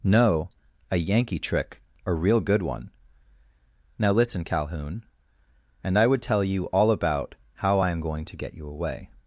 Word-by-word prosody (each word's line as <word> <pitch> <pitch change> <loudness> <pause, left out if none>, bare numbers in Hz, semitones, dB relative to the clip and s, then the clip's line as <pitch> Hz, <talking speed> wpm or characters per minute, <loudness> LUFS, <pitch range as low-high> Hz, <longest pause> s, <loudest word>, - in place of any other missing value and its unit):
"No, 100 -5 +4 0.4
a 95 - +1
Yankee 100 +1 +1
trick, - - -3 0.2
a 90 - 0
real 95 +8 +3
good 100 -2 +1
one. - - -6 1.1
Now 105 -2 +4
listen, 115 -4 +2
Calhoun, 80 +6 -4 0.8
and 95 +2 +1
I 110 +2 +7
would 130 -1 +2
tell 105 -4 +1
you 95 -1 -1
all 105 +4 +4
about 80 -9 0 0.2
how 95 0 +2
I 95 -1 +3
am 85 -1 -3
going 80 -1 -4
to - - -11
get - - -8
you 75 - -12
away. 80 +2 -6
95 Hz, 170 wpm, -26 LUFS, 80-105 Hz, 1.1 s, I